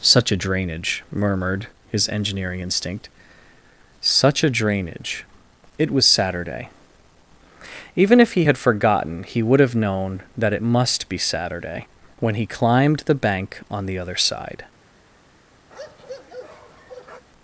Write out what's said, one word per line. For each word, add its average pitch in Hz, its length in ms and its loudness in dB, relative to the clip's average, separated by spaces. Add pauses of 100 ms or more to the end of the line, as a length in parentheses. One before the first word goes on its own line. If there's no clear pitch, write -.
"Such - 280 4
a 104 60 0
drainage," 90 640 -4 (100)
murmured 98 540 -2 (220)
his 104 200 -2
engineering 98 520 -4
instinct. 90 500 -6 (920)
"Such - 440 2
a 156 60 4
drainage!" 104 760 -2 (500)
It 151 140 0
was 135 160 2
Saturday. 90 640 0 (1300)
Even 202 240 6
if 233 140 4
he 175 100 4
had 147 160 4
forgotten 101 680 2
he - 180 -2
would 127 200 6
have 120 120 4
known 95 480 0 (140)
that 104 160 2
it 101 100 -2
must 120 460 0
be 92 100 -6
Saturday 85 680 -6 (320)
when 110 160 0
he 107 100 -2
climbed 135 600 2
the 143 100 4
bank 101 420 -4 (140)
on 101 140 -6
the 92 120 -4
other 90 200 -8
side. - 480 -4 (2750)